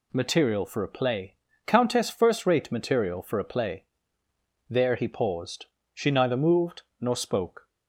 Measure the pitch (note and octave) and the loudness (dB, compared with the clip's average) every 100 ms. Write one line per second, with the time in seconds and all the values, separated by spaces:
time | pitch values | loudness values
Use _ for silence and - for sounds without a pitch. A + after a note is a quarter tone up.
0 | _ C3 B2 E3+ C3+ G#2 F2+ A2+ F#2 - | _ -4 0 2 4 2 -2 -6 -6 -2
1 | B2+ G#2+ F#2+ _ _ _ - A3 A#3+ B3 | -2 -2 -8 _ _ _ 2 4 4 0
2 | G#3+ - A3+ A3 F#3 D#3 - A#2 - C3 | -2 2 2 2 2 2 0 -8 0 0
3 | G2 F2+ - G#2+ F#2 B2 G#2+ E2 _ _ | 0 -4 -4 -4 -2 -4 -4 -8 _ _
4 | _ _ _ _ _ _ _ A#2+ B2+ A#2+ | _ _ _ _ _ _ _ 0 2 0
5 | A#2 - A2 E2+ F2+ - - _ _ - | -2 -2 -4 -4 -10 -16 -18 _ _ -4
6 | C#3+ C3+ B2+ B2 D#3+ F3 F3 - _ _ | 0 2 2 2 2 2 0 -6 _ _
7 | A#2+ B2 - G#2+ F2 - _ _ | -4 -4 -2 -4 -4 -10 _ _